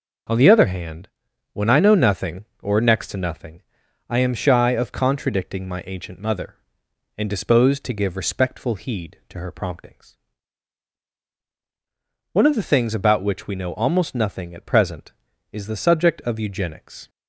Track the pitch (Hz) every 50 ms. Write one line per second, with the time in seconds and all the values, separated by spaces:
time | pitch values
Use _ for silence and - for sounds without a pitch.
0 | _ _ _ _ _ - 113 117 127 175 220 226 170 95 90 92 85 82 80 82
1 | - _ _ _ _ _ _ _ _ _ _ 101 104 107 123 147 185 208 214 185
2 | 131 107 98 - 98 85 80 - 107 _ _ _ - 101 101 107 120 120 113 -
3 | - - - 95 90 87 82 - - 85 80 85 _ _ _ _ _ _ _ _
4 | _ _ 120 123 127 127 127 - - 143 127 123 120 123 127 113 123 - - -
5 | 135 131 139 139 - 131 101 95 90 _ - 95 95 92 90 92 - 95 95 90
6 | - - 90 90 98 110 110 90 85 - _ _ _ _ _ _ _ _ _ _
7 | _ _ _ - 107 101 101 - - - 117 117 123 135 143 139 - - 110 104
8 | 101 95 87 95 92 - - - 131 127 - - - 127 110 92 - 135 117 92
9 | 85 80 - _ _ _ - 85 90 90 - - 95 92 92 - - - _ _
10 | _ - _ _ _ _ _ _ _ _ _ _ _ _ _ _ _ _ _ _
11 | _ _ _ _ _ _ _ _ _ _ _ _ _ _ _ _ _ _ _ _
12 | _ _ _ _ _ _ _ 180 240 302 294 240 175 - 156 131 120 113 107 101
13 | 95 107 107 - 95 101 95 - - - 98 92 92 90 78 - 113 135 170 185
14 | 170 - - 120 110 101 - - 90 85 87 85 _ - - 113 101 82 82 -
15 | _ - _ _ _ _ _ _ _ _ - 107 101 101 110 - - 170 170 160
16 | 175 170 - - - 120 113 110 107 101 98 104 95 82 76 - _ - - -
17 | - _ _ _ _